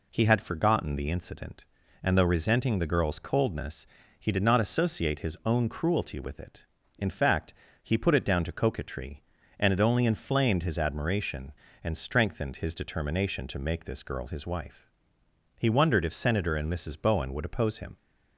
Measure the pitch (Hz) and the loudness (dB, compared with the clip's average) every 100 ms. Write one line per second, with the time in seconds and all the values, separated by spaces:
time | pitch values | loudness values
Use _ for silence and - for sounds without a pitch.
0 | _ - 110 110 - 82 104 110 76 71 | _ 0 4 4 4 2 4 4 0 -2
1 | 71 87 - - - - _ _ _ _ | 0 -2 -4 -10 -10 -14 _ _ _ _
2 | 95 92 87 87 82 120 127 101 80 85 | 2 4 4 4 2 2 2 0 0 2
3 | 78 - - 139 131 76 73 - - - | 0 -2 -2 0 0 -2 -6 -8 -12 -20
4 | _ _ - 92 104 120 104 - 170 - | _ _ -2 2 4 4 2 0 -2 0
5 | 80 76 82 78 113 120 113 - 165 156 | -2 -2 -6 -4 0 0 0 -2 0 0
6 | - 73 65 - - - _ _ _ - | -2 -8 -10 -10 -16 -18 _ _ _ -4
7 | 98 - 139 82 - - - _ - 110 | -4 2 2 2 -2 -20 -20 _ -2 2
8 | 170 143 101 90 82 - 113 - - - | 4 2 2 0 0 0 0 0 -8 -10
9 | 67 71 _ _ _ - 101 95 110 123 | -12 -14 _ _ _ 0 2 4 4 4
10 | 120 107 - 135 131 92 87 85 76 73 | 2 0 0 0 2 2 0 0 -2 0
11 | 76 104 - 69 67 - - _ 82 80 | -2 -2 -4 -8 -12 -18 -20 _ -6 -6
12 | - 127 107 - 69 - 82 - - 82 | -2 0 0 -2 -8 -4 -6 -4 -6 -4
13 | 73 87 98 - 67 71 69 82 - 65 | -2 -2 -2 -4 -8 -6 -4 -4 -6 -10
14 | - 65 64 78 87 87 - - _ _ | -6 -8 -6 -8 -6 -6 -8 -18 _ _
15 | _ _ _ _ _ _ 117 117 160 110 | _ _ _ _ _ _ 2 4 4 4
16 | 80 - 123 110 87 78 76 87 78 73 | 2 0 0 2 0 -2 -2 -4 -6 -2
17 | 110 101 67 69 82 - 110 - - - | 0 2 -2 -6 -6 -2 -2 -2 -12 -14
18 | _ _ _ | _ _ _